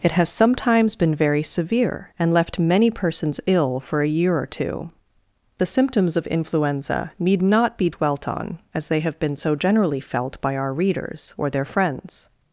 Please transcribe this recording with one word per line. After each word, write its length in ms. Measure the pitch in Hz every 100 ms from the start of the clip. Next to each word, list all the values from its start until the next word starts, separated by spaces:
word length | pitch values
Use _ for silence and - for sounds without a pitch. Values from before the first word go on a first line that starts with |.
It 120 | -
has 160 | 180 165
sometimes 640 | - 226 254 247 226 220
been 180 | - 165
very 300 | 151 147 147
severe, 640 | 151 - 165 233 214 - - -
and 160 | 170
left 240 | 170 165 -
many 320 | 165 185 233
persons 500 | 226 175 - 151 143
ill 340 | - 185 135 127
for 220 | - 151
a 60 | 151
year 300 | 156 180 165
or 100 | 135
two. 420 | - - - 165 _ _ _ _ _ _ _
"The 60 | 180
symptoms 500 | - 262 226 180 160
of 80 | -
influenza 840 | 165 160 160 147 143 139 - - -
need 220 | 180 196
not 340 | 190 214 233 -
be 140 | 175
dwelt 380 | - 151 143 -
on, 320 | - - 165 _
as 140 | 156 -
they 140 | 156
have 180 | 160 -
been 160 | 151
so 220 | 143 160 147
generally 420 | 180 220 185 139
felt 420 | - 127 127 -
by 140 | 135
our 180 | 135 135
readers 600 | 135 196 156 - - - -
or 120 | 143
their 160 | 135
friends. 640 | 139 - 180 131 - - - _ _